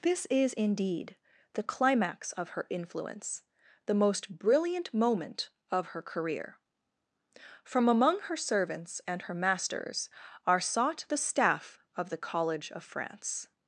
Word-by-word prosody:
This 360 +1 +2
is 265 0 +3
indeed 200 -5 -1 0.4
the - - -2
climax 260 -9 +2
of 175 -1 -5
her - - -5
influence, 180 +4 -6 0.4
the 210 - +1
most 205 -3 +2
brilliant 340 - +3
moment 225 -5 +1 0.2
of 185 0 +1
her 165 - -8
career. 165 -1 -5 1.1
From 250 -2 +4
among 260 - +6
her 370 -5 -4
servants 185 - -1
and 180 0 -4
her - - -7
masters 190 - 0 0.4
are 180 0 +6
sought 235 - +1
the 295 - +1
staff 290 - +2 0.2
of 180 0 -3
the 165 - -5
College 165 -2 -2
of - - -11
France. - - -6
205 Hz, 135 wpm, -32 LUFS, 180-265 Hz, 1.1 s, among